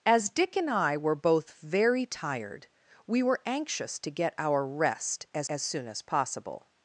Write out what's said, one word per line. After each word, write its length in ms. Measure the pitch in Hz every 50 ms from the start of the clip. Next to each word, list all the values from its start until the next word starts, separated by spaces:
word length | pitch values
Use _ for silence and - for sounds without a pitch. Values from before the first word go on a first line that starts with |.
| _
As 260 | 226 233 233 208 202
Dick 240 | _ 311 370 370 -
and 120 | 392 339
I 300 | 302 240 202 170 147 147
were 160 | 147 151 156 156
both 460 | 147 - 170 165 160 151 - - -
very 480 | - 151 165 196 220 240 247 254 254
tired, 580 | - - - - 147 139 120 107 101 - - - _ _ _ _ _ - - _
we 160 | - 220 247
were 180 | 254 247 262 - _
anxious 540 | 226 254 294 311 302 - - - - - -
to 100 | - 165
get 240 | 143 160 170 160 - -
our 260 | 151 151 147 139 139
rest 600 | 135 139 147 160 135 110 - - - - - - _
as 160 | - 156 143
as 160 | - 151 143
soon 280 | - - - 151 123 113
as 120 | 107 -
possible. 680 | - - 165 147 131 - - 135 - 92 67 - _ _ _ _